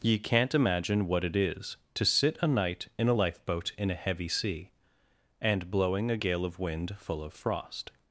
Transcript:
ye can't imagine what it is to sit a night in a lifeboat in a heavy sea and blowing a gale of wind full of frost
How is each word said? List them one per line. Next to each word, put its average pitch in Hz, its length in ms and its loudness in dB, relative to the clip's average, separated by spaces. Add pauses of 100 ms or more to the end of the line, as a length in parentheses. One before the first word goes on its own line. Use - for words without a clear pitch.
ye 113 160 4
can't 120 380 2
imagine 101 520 2
what 87 160 2
it 87 120 -2
is 95 420 0 (160)
to - 120 -2
sit - 360 2
a 165 60 2
night 98 400 0 (100)
in 117 100 2
a 123 60 4
lifeboat 87 640 0
in 101 120 0
a 90 60 0
heavy 87 340 -4
sea - 420 -4 (720)
and 95 280 0
blowing 98 400 2
a 113 80 0
gale 90 300 0
of 87 140 -6
wind 85 400 -2
full 78 240 -6
of 76 100 -10
frost - 580 -6 (200)